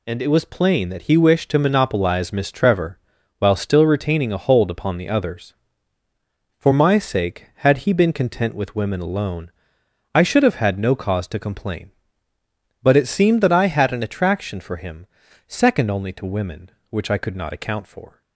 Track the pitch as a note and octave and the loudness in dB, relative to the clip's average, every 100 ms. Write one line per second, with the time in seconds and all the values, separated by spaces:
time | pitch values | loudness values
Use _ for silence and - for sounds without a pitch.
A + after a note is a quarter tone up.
0 | - A#2+ C#3 D#3+ - - F#3 E3 F2+ F2+ | -8 -6 0 0 -2 -2 0 0 -2 -6
1 | - D#3+ D#3+ D#3+ - C#3+ C#3+ C3+ C3 G2+ | 0 4 4 2 0 0 0 0 0 0
2 | F#2 F2+ F2+ G2 F#2+ - B2+ G2 E2 - | 0 -2 -2 -6 -8 0 2 2 -4 -10
3 | _ _ _ _ G2+ G2 - D3 D#3 D3 | _ _ _ _ 2 2 2 4 4 2
4 | - D#3 B2 G2 - C3 F#2 - G2+ F2+ | 0 -2 -2 -4 2 4 2 -4 -6 -6
5 | F#2 G#2+ F2+ F2 - _ _ _ _ _ | -4 -4 -4 -10 -18 _ _ _ _ _
6 | _ _ _ _ _ _ C#3 C#3 D#3+ G#3 | _ _ _ _ _ _ 2 4 4 4
7 | - F#2+ F2 - _ _ C#3+ C#3 - F3 | 0 -4 -4 -8 _ _ 2 2 0 2
8 | E3+ - B2 - A#2 G2+ G2+ G#2+ G2+ F#2+ | 2 2 -4 -2 -4 -4 -6 -4 -4 -4
9 | E2+ F#2+ G2+ E2+ E2+ _ _ _ _ _ | -4 -4 -4 -6 -12 _ _ _ _ _
10 | _ D3+ F3 C#4 C4+ - G#2+ F#2+ A2+ C3 | _ 0 2 4 2 2 -2 0 0 0
11 | - F#2 F2 G#2 G#2 G2+ G2+ E2+ F#2 _ | -2 -4 -4 -8 -8 -8 -8 -10 -12 _
12 | _ _ _ _ _ _ _ _ C3 C3+ | _ _ _ _ _ _ _ _ 4 4
13 | B2+ - G3+ A3+ G3 F3 F#3+ D3+ E3 B2 | 2 2 2 4 2 2 2 2 0 0
14 | A2+ - F#3 G3 - G2 - E2+ F2 D#2+ | -8 -2 -2 -2 -6 -12 -10 -10 -10 -14
15 | F2+ _ _ _ _ - B3 - A2 G2+ | -20 _ _ _ _ 0 2 2 -2 -2
16 | F#2+ - F#2+ G2+ G2 D#2 F2 _ _ G#2+ | -6 -8 -6 -6 -6 -10 -18 _ _ -6
17 | - G#2 - F#2+ D#2 - - G#2+ F#2 - | -2 -4 -4 -6 -8 -8 -8 -8 -8 -20
18 | E2+ _ _ | -20 _ _